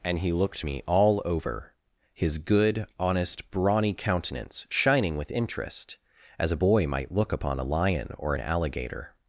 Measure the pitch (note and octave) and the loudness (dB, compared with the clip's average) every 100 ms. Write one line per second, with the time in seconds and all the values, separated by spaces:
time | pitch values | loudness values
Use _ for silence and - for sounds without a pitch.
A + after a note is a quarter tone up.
0 | F2+ F2 F2+ E2+ G2 - D2+ C#2 - F#2 | -2 0 0 2 0 -2 -6 -6 0 4
1 | G#2 G2+ F2 E2+ C2+ A1 - _ _ _ | 4 2 0 -2 -2 -8 -10 _ _ _
2 | _ - E2 D#2 D#2+ G#2 G#2+ A2 G#2+ - | _ -2 -2 -2 2 4 4 0 -8 -2
3 | F#2 F#2 F2 - - F#2 G2 G#2+ G#2+ F#2+ | 0 2 0 -4 -6 0 2 4 2 0
4 | G#2+ F2+ - B1+ - - - - C3+ C#3 | 0 0 -2 -6 -6 -6 -4 0 4 4
5 | F#2+ D2+ D2+ A#2 A#2 - - - - - | 2 -2 -4 -4 -4 -4 -4 -4 -4 -8
6 | _ _ - - E2 D#2+ F#2 G#2+ D2+ C#2 | _ _ -20 -4 -2 2 4 4 2 -2
7 | C2+ F#2+ G#2+ - D2 C2+ C2 D#2 F#2+ E2+ | -2 -2 0 -2 -2 -2 0 2 2 0
8 | - - D2+ C#2+ A1+ E2+ D#2 C2 B1 - | -4 -6 -2 -2 0 0 0 -2 -6 -8
9 | - _ | -12 _